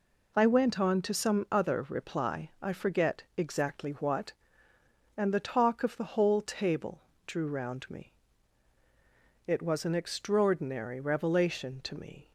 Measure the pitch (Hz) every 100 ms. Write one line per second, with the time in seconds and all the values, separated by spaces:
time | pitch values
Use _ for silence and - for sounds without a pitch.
0 | _ _ _ 208 226 247 262 202 190 185
1 | 185 202 226 208 - 208 175 120 139 -
2 | - 160 120 82 156 _ 196 180 196 180
3 | 160 - - - 160 - 143 - 147 143
4 | 143 135 - - _ _ _ _ _ _
5 | _ - 202 196 - 254 233 226 240 -
6 | 208 - 208 208 208 - 196 156 - -
7 | _ _ - 170 151 143 123 127 - -
8 | - _ _ _ _ _ _ _ _ _
9 | _ _ _ _ - 165 165 156 170 170
10 | - - - 208 202 185 135 131 110 127
11 | 143 151 165 175 175 - 127 131 - 151
12 | - - -